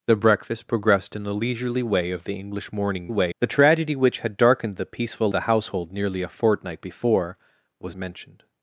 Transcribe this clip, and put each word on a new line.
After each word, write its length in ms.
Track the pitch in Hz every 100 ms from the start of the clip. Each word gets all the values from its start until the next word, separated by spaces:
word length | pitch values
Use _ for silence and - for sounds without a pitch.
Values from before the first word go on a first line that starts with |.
| -
The 80 |
breakfast 500 | 107 110 104 - 117
progressed 500 | - 117 104 98 -
in 80 | 107
the 100 | 104
leisurely 500 | 101 120 117 123 123
way 260 | 120 95 87
of 140 | 90
the 160 | - 98
English 340 | 98 101 -
morning 340 | 104 101 92 87
way. 260 | 107 87 -
The 80 | 120
tragedy 480 | - 143 165 151 139
which 240 | 127 -
had 180 | 113 101
darkened 380 | 120 127 110 95
the 100 | 95
peaceful 460 | - 117 - 107
the 100 | 98
household 500 | - 113 - 92 85
nearly 320 | 98 101 92
a 60 | 87
fortnight 520 | - 113 104 92 82
before 560 | 92 - 123 104 87 92 _ _ _ _
was 160 | 92 87
mentioned. 480 | 92 87 - _ _ _